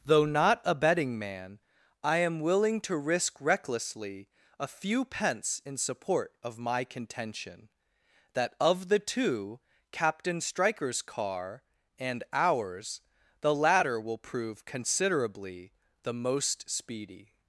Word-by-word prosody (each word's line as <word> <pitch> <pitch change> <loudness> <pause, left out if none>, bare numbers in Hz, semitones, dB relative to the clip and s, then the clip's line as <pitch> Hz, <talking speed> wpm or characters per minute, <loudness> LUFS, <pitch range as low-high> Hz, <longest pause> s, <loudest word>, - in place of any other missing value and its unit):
Though 150 +1 +7
not 150 +11 +5
a - - +4
betting 155 -6 +3
man, 100 -1 -9 0.4
I 155 +2 +4
am 170 -1 +2
willing 205 +7 +3
to 185 -4 -2
risk 165 +4 +1
recklessly 110 - -2 0.3
a 140 - -3
few 220 - -1
pence 210 -3 -1
in 140 -1 -10
support - - -1
of 120 -1 -9
my 120 +1 -1
contention, 115 -2 -10 0.6
that - - -1
of 185 +1 +4
the 210 +2 +5
two, 120 - -2 0.3
Captain 165 +2 0
Stryker's 185 - +1
car 95 -1 -6 0.3
and 125 -2 -4
ours, 90 0 0 0.4
the 150 0 +4
latter 155 -5 +5
will 115 +1 -6
prove 110 -2 -7
considerably 105 - -1 0.3
the 120 - -4
most 125 +3 0
speedy.... 105 -2 -7
130 Hz, 125 wpm, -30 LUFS, 110-170 Hz, 0.6 s, Though